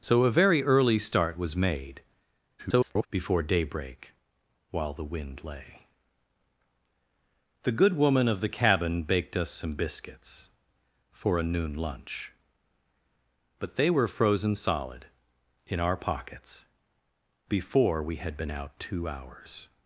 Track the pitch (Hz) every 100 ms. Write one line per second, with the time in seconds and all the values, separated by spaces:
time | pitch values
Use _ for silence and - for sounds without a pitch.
0 | - 120 123 120 196 160 139 135 127 110
1 | - 101 82 85 85 80 92 73 67 -
2 | _ _ _ _ _ _ - 123 - 101
3 | - 95 - 90 78 90 78 80 67 62
4 | - _ _ _ _ _ _ 87 76 73
5 | 76 82 71 65 78 71 - - _ _
6 | _ _ _ _ _ _ _ _ _ _
7 | _ _ _ _ _ _ - 113 196 165
8 | 147 135 120 98 104 - 117 95 82 85
9 | 80 92 87 - 85 - 82 71 78 -
10 | - - - - - _ _ _ _ _
11 | _ _ 107 87 82 85 80 71 80 71
12 | - - - _ _ _ _ _ _ _
13 | _ _ _ _ _ _ 95 - 156 160
14 | 113 - 110 101 104 101 - 78 65 65
15 | - _ _ _ _ _ _ 87 87 92
16 | - 76 - - - - _ _ _ _
17 | _ _ _ _ _ 98 - 139 110 80
18 | 78 85 85 73 76 73 71 _ - 90
19 | 82 69 65 - - - - _